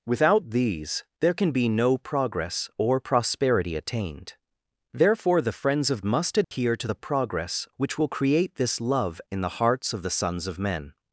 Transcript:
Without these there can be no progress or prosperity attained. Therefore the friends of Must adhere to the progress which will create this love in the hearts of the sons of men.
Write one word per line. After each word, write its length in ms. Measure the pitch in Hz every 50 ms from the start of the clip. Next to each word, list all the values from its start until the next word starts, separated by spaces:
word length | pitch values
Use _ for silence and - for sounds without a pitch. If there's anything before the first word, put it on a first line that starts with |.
| _
Without 440 | 117 120 - 151 165 202 220 180 117
these 540 | 110 123 127 117 90 78 76 - - - - _ _ _
there 140 | - 175 175
can 180 | - 208 170
be 180 | 127 127 120 117
no 280 | 110 110 117 127 131
progress 720 | 127 _ - - 139 131 120 - 90 82 87 - - - - _
or 220 | - 110 117 131 131
prosperity 760 | _ - 131 120 113 - - _ 139 131 120 101 85 87 80
attained. 580 | 78 - - - 117 101 85 73 69 - - - _ _ _ _ _ _ _ _ _ _ _ -
Therefore 480 | 123 160 202 226 - - 185 175 170
the 120 | 123 113 -
friends 380 | - - 139 139 147 143 131
of 100 | 139 104 90
Must 320 | 104 113 143 170 - -
adhere 380 | 220 190 _ - - 123 117 117
to 120 | 110 -
the 120 | 110 104
progress 720 | _ - - 143 139 127 107 92 82 82 92 - - - _ _
which 220 | - 135 135 - -
will 100 | 156 143
create 480 | - - 139 135 143 165 185 180 _
this 240 | - 127 120 - -
love 400 | 117 120 135 135 110 87 82 - - _
in 100 | 98 98
the 140 | 92 90 -
hearts 380 | - 117 117 127 131 - - -
of 80 | 98
the 120 | 82 92 -
sons 340 | - 104 87 87 87 82
of 120 | 92 82 85
men. 340 | 98 101 92 80 71 73 - _ _ _